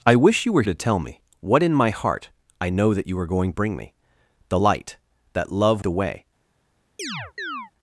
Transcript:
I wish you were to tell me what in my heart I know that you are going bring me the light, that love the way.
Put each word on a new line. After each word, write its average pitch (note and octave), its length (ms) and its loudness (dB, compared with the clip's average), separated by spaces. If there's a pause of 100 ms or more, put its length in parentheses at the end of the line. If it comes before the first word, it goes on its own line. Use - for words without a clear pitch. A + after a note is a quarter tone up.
I A#2+ 120 6
wish F3+ 320 4
you A#3 60 -2
were D3 100 4
to F#2 100 0
tell G#2+ 240 -2
me D2+ 220 -8 (220)
what B2 200 2
in E3 120 0
my B2 160 2
heart - 400 -6 (320)
I F2+ 80 -2
know G#2 240 2
that F#2+ 120 -2
you F2+ 140 -6
are F2+ 60 -4
going F#2 260 0
bring G#2 240 -4
me A#1 200 -14 (560)
the F#2 100 2
light, G2 380 0 (380)
that - 180 -4
love G#2 320 2
the F#2+ 80 -2
way. F#2 340 -4 (1600)